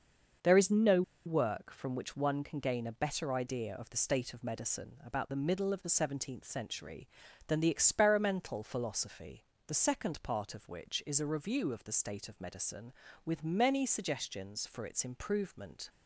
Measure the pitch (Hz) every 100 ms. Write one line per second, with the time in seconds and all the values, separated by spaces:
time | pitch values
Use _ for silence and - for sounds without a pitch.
0 | _ _ _ _ 175 185 190 208 220 185
1 | 185 _ 170 160 117 95 - - 135 127
2 | - 131 143 143 143 147 131 123 117 113
3 | 147 - 147 127 123 127 107 98 117 -
4 | - 135 123 120 123 113 117 - 104 120
5 | 117 135 - 139 147 185 196 196 175 -
6 | 143 139 - 127 - 131 107 - 82 80
7 | - - - - - 156 160 - - -
8 | 208 208 208 190 - 107 110 127 117 101
9 | 104 - 85 - _ _ - 147 - 277
10 | 196 151 - 113 98 107 - 87 - -
11 | - 143 147 156 185 269 180 113 - -
12 | - 104 - - 92 95 - 95 117 -
13 | - - - 165 156 185 254 277 262 -
14 | 185 131 - 98 95 104 - - 107 -
15 | 127 123 - 208 196 - 95 - - _